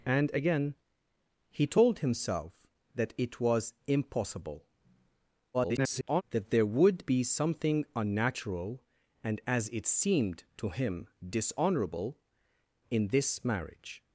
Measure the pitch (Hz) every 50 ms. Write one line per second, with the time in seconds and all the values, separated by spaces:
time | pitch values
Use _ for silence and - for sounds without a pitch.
0 | _ 131 127 139 147 147 - 147 139 175 170 147 143 147 143 _ _ _ _ _
1 | _ _ _ _ _ _ _ _ _ _ _ - 147 - - 214 233 247 220 -
2 | - 131 117 - - - 95 82 76 87 _ _ - _ _ _ _ _ _ 120
3 | 113 110 - - 127 120 - - 123 120 117 113 107 - _ _ _ - 143 143
4 | 139 - - 123 101 - - 95 - 78 73 71 - _ _ _ _ _ _ _
5 | _ _ _ _ _ _ _ _ _ _ - 127 123 87 120 127 135 - - -
6 | - - 143 175 - _ - 113 101 - - 117 110 104 107 127 170 202 190 175
7 | - - 131 127 120 - - - 147 165 160 - - 156 151 151 147 _ _ 117
8 | 107 104 101 104 113 131 127 - - 110 92 85 87 101 127 135 _ _ _ _
9 | _ _ _ _ - 113 110 - _ - 127 120 107 101 117 110 - - - -
10 | - 196 196 151 113 95 87 - - _ _ - - 101 - 120 135 110 90 87
11 | - _ _ _ 87 90 - 113 107 - - - 156 190 190 139 101 85 80 82
12 | 95 123 156 _ _ _ _ _ _ _ _ _ _ _ _ _ _ _ 123 110
13 | 104 98 117 139 139 - - - - 123 113 92 78 - - _ - - - -
14 | _ _